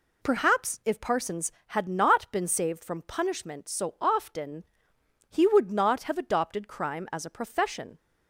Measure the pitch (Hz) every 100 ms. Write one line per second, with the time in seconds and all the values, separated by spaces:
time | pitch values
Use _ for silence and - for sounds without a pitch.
0 | _ _ - 240 320 494 - - - 208
1 | - 247 - 170 165 _ _ 214 185 185
2 | 233 440 - 196 180 - 165 165 - 170
3 | - - 359 349 170 147 - - 180 _
4 | - 440 - - 143 151 - _ _ _
5 | _ _ _ - 381 415 190 202 202 247
6 | - 311 269 180 165 208 208 - 151 151
7 | 185 165 165 - 233 - 392 - - -
8 | _ _